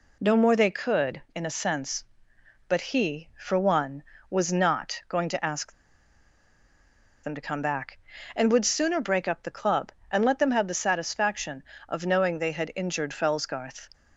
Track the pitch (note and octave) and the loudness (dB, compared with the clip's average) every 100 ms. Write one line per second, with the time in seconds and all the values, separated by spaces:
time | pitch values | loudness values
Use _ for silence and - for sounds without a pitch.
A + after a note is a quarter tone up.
0 | _ _ G3 A3+ A#3 A3+ G#3 - - G3 | _ _ 2 6 6 6 4 2 0 0
1 | C3+ B2 - E3+ E3 - F#3+ D3+ C3+ - | 0 -4 -14 -8 -6 -4 -2 -2 -4 -8
2 | - _ _ _ - _ _ F3 - C4+ | -10 _ _ _ -20 _ _ -2 0 0
3 | F3+ D3 E3 - - F#3 G3 D#3+ C#3 C#3 | 0 -4 -14 -18 -2 0 4 2 0 -8
4 | - - - F#3 F3 F3+ F3+ C#3+ - - | -16 -20 -4 -2 2 2 4 2 -4 -12
5 | _ F3+ E3+ - D#3 D3+ - _ _ _ | _ -2 -2 -2 -4 -4 -10 _ _ _
6 | _ _ _ _ _ _ _ _ _ _ | _ _ _ _ _ _ _ _ _ _
7 | _ _ D3+ D3 - D3 D3 C#3+ - - | _ _ -8 -8 -6 -2 -2 -2 -6 -18
8 | - - - - A3+ A#3 G#3+ - D#4 E4+ | -20 -20 -10 0 4 4 2 0 0 0
9 | G3+ F#3+ F3+ E3+ E3+ - G#3 E3 - _ | 0 0 0 -4 -6 -2 0 0 -2 _
10 | - G3+ A#3 C4+ C#4 A#3 F#3+ F3 G3+ F3 | -4 0 2 2 2 2 0 -2 0 -2
11 | E3 - G#3 G#3 - C3+ - - - E3 | -2 -2 -2 -2 -10 -10 -14 -20 -8 -4
12 | F3 F#3 F#3 E3 D#3+ D#3 D#3 - F#3 E3 | 2 2 2 0 -2 -2 -4 -4 -4 -4
13 | D3 - D#3 D3+ - C3+ B2+ - - _ | -6 0 0 0 -4 -8 -10 -16 -20 _
14 | _ | _